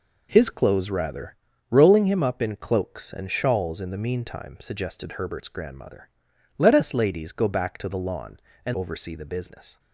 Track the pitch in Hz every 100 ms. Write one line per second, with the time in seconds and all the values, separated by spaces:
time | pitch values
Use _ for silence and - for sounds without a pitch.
0 | _ _ _ 214 240 - 113 98 95 95
1 | 78 69 - _ _ _ _ 123 165 214
2 | 196 196 135 - 110 104 - 110 - -
3 | - - 95 - - 110 85 85 92 95
4 | 117 123 117 - - 67 - 104 90 -
5 | 82 - 90 80 - - 76 67 53 -
6 | - _ _ _ _ - 180 285 - 127
7 | 107 82 78 - 110 98 90 - 98 92
8 | 92 87 55 52 _ _ 120 120 90 -
9 | - 80 76 87 90 - - - _